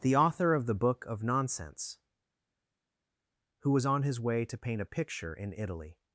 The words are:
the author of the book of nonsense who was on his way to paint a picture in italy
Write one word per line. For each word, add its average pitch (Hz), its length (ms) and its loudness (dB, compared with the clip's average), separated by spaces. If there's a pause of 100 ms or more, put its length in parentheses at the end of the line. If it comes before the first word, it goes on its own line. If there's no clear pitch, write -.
the 131 140 4
author 165 400 4
of 131 100 0
the 117 80 0
book 120 320 0
of 107 160 -6
nonsense 123 760 -4 (1600)
who 139 120 0
was 135 140 4
on 139 180 2
his 135 180 -2
way 117 240 0
to 113 120 -8
paint 113 240 -4
a 95 40 -2
picture 85 500 -6
in 101 180 -6
italy 82 460 -8 (160)